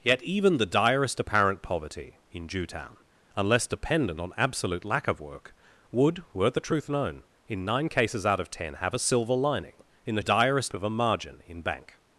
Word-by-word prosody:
Yet 125 +1 +4
even 195 -1 +3
the - - +3
direst 135 -1 +3
apparent 100 0 +3
poverty - - -7
in 85 -1 -11
Jewtown, 90 -2 -7 0.4
unless 115 +4 +3
dependent 140 - -1
on 85 +1 -8
absolute 90 -10 -1
lack - - -1
of - - 0
work, 70 -2 -16 0.4
would, 150 +10 +3
were - - +3
the - - -1
truth 160 -3 -2
known, 125 - -3 0.2
in 95 -5 -6
nine 130 +10 0
cases 110 -7 +1
out 100 -2 +3
of 90 - -5
ten - - -8
have 90 +4 -3
a 125 - -1
silver 125 0 +2
lining 130 - -1 0.3
in 110 - -3
the 105 - 0
direst 115 +6 +3
of - - -8
a 105 - 0
margin 110 -2 -1
in 85 0 -14
bank. - - -6
115 Hz, 185 wpm, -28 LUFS, 95-135 Hz, 0.4 s, Yet